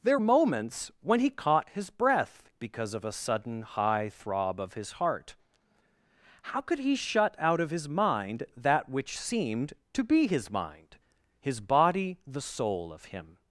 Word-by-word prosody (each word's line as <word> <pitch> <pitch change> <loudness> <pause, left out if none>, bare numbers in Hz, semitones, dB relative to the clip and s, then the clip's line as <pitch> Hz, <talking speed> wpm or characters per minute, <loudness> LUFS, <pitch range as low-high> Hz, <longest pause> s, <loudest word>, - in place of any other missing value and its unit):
There 265 +5 +5
moments 225 - +3
when 230 +4 +3
he 280 +2 +4
caught 155 - +1
his 200 -2 -6
breath 255 +6 +1
because 115 -2 -7
of 110 -1 -6
a 110 - -5
sudden 110 +2 -3
high 105 -1 0
throb 95 -1 -3
of 95 -1 -7
his 105 -4 -9
heart. 175 - -2 1.1
How - - -4
could 345 -6 -2
he 275 0 +2
shut 215 -4 +2
out 165 +1 +3
of 165 -2 -1
his 165 -3 -4
mind 115 - 0
that 140 +3 +3
which 135 +1 -4
seemed 145 - -2 0.2
to 270 - +1
be 310 +4 +5
his 120 - -2
mind 80 -1 -7 0.4
his 135 -5 -4
body 175 - +4
the 140 +1 -7
soul 90 -9 -4
of 80 - -18
him! 85 0 -15
140 Hz, 165 wpm, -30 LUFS, -, 1.1 s, There